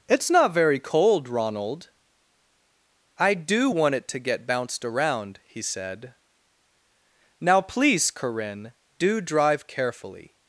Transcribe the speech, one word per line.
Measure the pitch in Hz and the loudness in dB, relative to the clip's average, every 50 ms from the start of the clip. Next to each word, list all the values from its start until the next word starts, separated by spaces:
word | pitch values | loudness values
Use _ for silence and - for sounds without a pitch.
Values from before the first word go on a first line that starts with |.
| _ | _
"It's | - 247 294 - - | 2 2 2 2 2
not | 339 359 302 220 165 | 4 4 4 4 4
very | 170 165 156 143 139 | 2 4 4 2 0
cold, | - - - 156 180 226 214 165 135 123 | -2 0 2 4 6 6 4 2 0 -4
Ronald." | 120 117 113 110 107 104 101 107 135 170 - _ _ _ _ _ _ _ _ _ _ _ _ _ _ _ _ _ _ _ _ _ _ _ _ _ _ | -2 -2 -2 -2 -2 -4 -6 -6 -6 -8 -12 _ _ _ _ _ _ _ _ _ _ _ _ _ _ _ _ _ _ _ _ _ _ _ _ _ _
"I | - 175 196 208 | 0 0 0 0
do | 175 156 156 202 233 262 | 0 -2 0 0 2 2
want | 277 214 160 156 147 139 | 2 2 2 2 2 0
it | 123 - - | -2 -6 -8
to | - 135 | -12 -6
get | 123 127 117 - 117 | -4 -4 -4 -4 -2
bounced | 123 123 123 123 120 - - - | -4 -4 -4 -4 -6 -8 -8 -8
around," | 117 113 131 151 160 135 113 104 98 95 - _ | -6 -2 -2 0 0 -2 -4 -6 -10 -14 -18 _
he | _ _ 117 | _ _ -10
said. | 107 - - - 95 95 95 104 123 123 123 _ _ _ _ _ _ _ _ _ _ _ _ _ _ _ _ _ _ _ _ _ _ _ _ _ | -8 -8 -8 -8 -8 -10 -10 -12 -16 -20 _ _ _ _ _ _ _ _ _ _ _ _ _ _ _ _ _ _ _ _ _ _ _ _ _ _
"Now, | 165 175 185 190 | 2 4 4 4
please, | 190 - - 240 277 294 233 160 - - | 2 0 -2 2 2 4 4 2 0 -2
Corinne, | - - - 123 113 113 107 104 101 101 104 117 _ _ _ _ _ | -4 -4 -6 -4 -4 -4 -6 -6 -8 -10 -14 -16 _ _ _ _ _
do | _ 170 196 220 226 | _ 0 0 0 0
drive | 180 156 151 151 147 151 151 143 - | -4 0 0 2 2 2 2 0 -4
carefully." | - - - 131 123 113 - - 98 92 90 80 - _ _ _ | -12 -6 -4 -4 -4 -4 -8 -16 -16 -16 -18 -20 -20 _ _ _